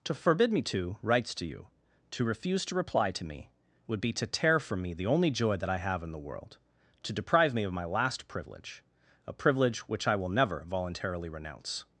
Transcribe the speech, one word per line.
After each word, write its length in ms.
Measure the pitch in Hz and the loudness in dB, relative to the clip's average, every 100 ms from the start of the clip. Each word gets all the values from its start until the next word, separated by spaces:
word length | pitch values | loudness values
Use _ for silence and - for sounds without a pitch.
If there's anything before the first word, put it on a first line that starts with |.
To 100 | - | -6
forbid 360 | 147 - 165 233 | 0 2 4 4
me 120 | 202 | 2
to 340 | - 98 90 101 | 0 -2 -2 -4
writes 320 | 107 123 113 | 2 2 2
to 100 | - | -8
you, 220 | 85 55 - _ _ _ _ | -8 -8 -14 _ _ _ _
to 140 | - | -2
refuse 400 | 117 107 180 190 | 0 0 0 0
to 100 | - | 0
reply 360 | 185 180 117 101 | -2 0 2 2
to 120 | - | -2
me, 280 | 82 73 - _ _ _ | -8 -10 -14 _ _ _
would 160 | - 107 | -6 -2
be 100 | 117 | -2
to 120 | 110 | -2
tear 340 | 110 - 160 160 | -4 2 4 4
from 220 | - 92 | 2 -4
me 120 | 90 | -2
the 120 | 85 | -2
only 240 | 95 156 175 | 2 4 2
joy 280 | 120 113 95 | 2 0 2
that 120 | 90 | 0
I 80 | 92 | -2
have 240 | 95 92 | -2 -2
in 100 | 82 | -4
the 60 | 80 | -8
world; 400 | 71 60 - - _ _ _ _ | -8 -10 -12 -20 _ _ _ _
to 100 | - | -6
deprive 400 | 107 - 165 160 | -4 4 6 6
me 100 | 117 | 2
of 80 | 98 | 0
my 140 | 90 | -2
last 420 | 85 101 131 - - | -2 0 0 -2 -8
privilege, 560 | 95 69 50 - - _ _ _ _ - | -10 -10 -14 -16 -18 _ _ _ _ -14
a 60 | |
privilege 540 | - 151 131 127 113 - | 0 2 4 2 2 -4
which 200 | 104 - | -2 2
I 80 | |
will 140 | 104 90 | 0 2
never 340 | 104 127 78 | 2 2 0
voluntarily 640 | 85 92 90 87 98 87 85 | -2 -2 -2 -4 -4 -4 -6
renounce. 560 | 78 78 69 - - - _ | -8 -10 -10 -10 -10 -12 _